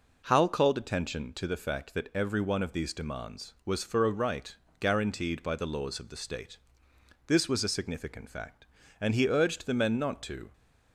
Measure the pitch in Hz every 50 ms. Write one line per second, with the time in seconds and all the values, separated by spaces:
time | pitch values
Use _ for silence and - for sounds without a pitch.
0 | _ _ _ _ - - 123 139 170 175 - - 143 139 135 131 113 - - 90
1 | 82 76 - 80 69 62 - - - 82 85 78 - 82 73 67 - - - 87
2 | - - - 98 101 101 107 107 101 95 101 98 95 82 - 85 80 78 - -
3 | 80 76 69 64 57 57 50 50 - - - _ _ 98 95 92 - - - 113
4 | 113 110 104 104 120 123 107 104 - - - _ _ _ _ _ - 98 101 107
5 | 107 104 98 - 90 85 85 80 - 85 82 76 85 80 76 71 69 69 - -
6 | 65 57 73 - - - 73 60 - - - - _ _ _ _ _ _ _ _
7 | _ _ - _ _ - 147 165 - - 131 101 101 98 - - 98 - 85 -
8 | - 78 - - 55 - - 62 55 - _ _ - _ _ _ - - - _
9 | 104 110 110 120 131 131 131 147 160 175 165 - - - 123 120 113 110 113 123
10 | 147 139 - - - - 73 64 57 - _ _ _ _ _ _ _ _